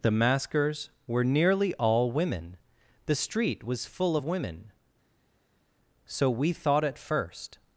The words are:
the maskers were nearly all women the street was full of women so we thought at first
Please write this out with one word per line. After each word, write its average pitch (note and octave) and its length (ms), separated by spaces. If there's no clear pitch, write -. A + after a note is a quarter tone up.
the A2+ 100
maskers C#3 760
were A#2+ 180
nearly F3 520
all A#2 360
women G2 460
the D#3 80
street D3+ 540
was A#2+ 220
full F3 300
of D3 120
women A#2 480
so C3+ 240
we C3 200
thought D3+ 320
at C#3 140
first - 640